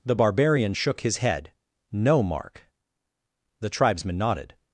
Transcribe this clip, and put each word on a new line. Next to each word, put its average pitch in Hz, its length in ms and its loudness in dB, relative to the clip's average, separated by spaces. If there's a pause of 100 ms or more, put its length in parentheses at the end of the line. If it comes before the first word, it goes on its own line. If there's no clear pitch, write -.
The 123 120 0
Barbarian 113 600 2
shook - 280 -4
his 117 160 -2
head. 82 340 -4 (400)
"No 120 300 2
mark." - 480 -6 (920)
The 107 100 -6
tribesman 92 480 0
nodded. 101 360 -4 (200)